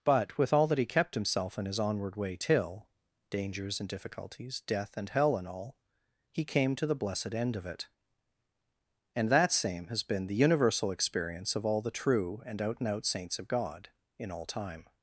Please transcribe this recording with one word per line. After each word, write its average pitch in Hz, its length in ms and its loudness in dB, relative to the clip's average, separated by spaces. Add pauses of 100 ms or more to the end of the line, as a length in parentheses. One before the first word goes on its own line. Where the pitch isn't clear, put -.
But, 127 340 4
with 139 160 4
all 151 140 8
that 151 120 4
he 123 60 4
kept - 300 2
himself 95 440 0
in 101 60 -2
his 98 140 -2
onward 104 360 0
way 95 220 -4
till, 101 500 0 (420)
dangers 98 500 -4
and 98 100 -4
difficulties, - 720 -10
death 101 340 -2
and 101 140 -6
hell 143 260 4
and 90 120 -6
all, 92 280 -10 (560)
he 156 140 -4
came 135 300 2
to 151 120 -4
the 151 80 0
blessed 104 380 -4
end 117 220 0
of 90 100 -6
it. 87 220 -8 (1300)
And 110 140 2
that 156 220 6
same 87 360 -2
has 110 160 -4
been 95 240 -2
the 101 80 -4
universal 127 560 4
experience 87 640 -4
of 107 100 -4
all 107 160 2
the 113 100 -4
true 104 540 0
and 107 160 -6
out 107 180 -2
and 120 80 -2
out 107 180 -2
saints - 340 -6
of 95 100 -14
God 95 400 -4 (280)
in 104 140 -6
all 85 140 -6
time. 90 440 -8 (140)